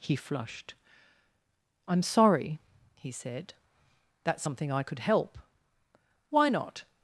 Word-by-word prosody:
He 150 - -1
flushed. 125 -3 -8 1.1
"I'm 180 0 +2
sorry," 180 -6 +4 0.4
he 135 - -12
said. 125 +1 -10 0.7
"That's 165 -1 -2
something 150 -1 -5
I 135 0 -1
could - - -10
help." 215 0 0 0.9
"Why 295 -1 +5
not?" - - -4
155 Hz, 110 wpm, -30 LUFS, 135-195 Hz, 1.1 s, Why